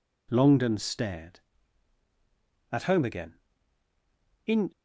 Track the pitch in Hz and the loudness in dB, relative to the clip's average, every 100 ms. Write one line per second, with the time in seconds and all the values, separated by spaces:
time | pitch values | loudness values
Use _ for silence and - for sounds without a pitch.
0 | _ _ - 117 143 139 123 107 - - | _ _ -2 4 6 4 2 -2 -6 -6
1 | 110 85 82 - _ _ _ _ _ _ | -8 -8 -16 -20 _ _ _ _ _ _
2 | _ _ _ _ _ _ _ 117 - 190 | _ _ _ _ _ _ _ -6 0 0
3 | 123 92 80 - _ _ _ _ _ _ | 0 -6 -12 -16 _ _ _ _ _ _
4 | _ _ _ _ - 220 190 _ | _ _ _ _ -2 0 -2 _